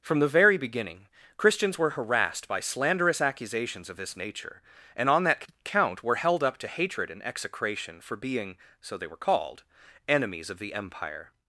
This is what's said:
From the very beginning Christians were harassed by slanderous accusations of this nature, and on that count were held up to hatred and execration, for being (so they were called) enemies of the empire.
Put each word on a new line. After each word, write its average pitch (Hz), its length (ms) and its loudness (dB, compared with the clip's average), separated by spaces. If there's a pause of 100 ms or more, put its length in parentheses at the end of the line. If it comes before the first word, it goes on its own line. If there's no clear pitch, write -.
From 156 180 0
the 147 80 6
very 185 300 8
beginning 110 500 -6 (300)
Christians 208 400 4
were 160 140 4
harassed 113 560 0
by 98 120 -2
slanderous 170 640 2
accusations 117 680 -2
of 92 80 -12
this 95 200 -10
nature, - 460 -10 (340)
and 127 120 0
on 160 160 4
that 160 240 0 (160)
count 139 380 0
were 117 140 2
held 170 260 2
up 131 160 0
to - 100 -8
hatred 131 420 -4
and 82 120 -12
execration, 104 800 -6
for - 140 -8
being 104 420 -6 (240)
(so 101 160 -10
they 87 80 -8
were 78 100 -12
called) 78 480 -2 (440)
enemies 101 420 0
of 92 80 -8
the 104 160 -10
empire. 85 580 -8 (160)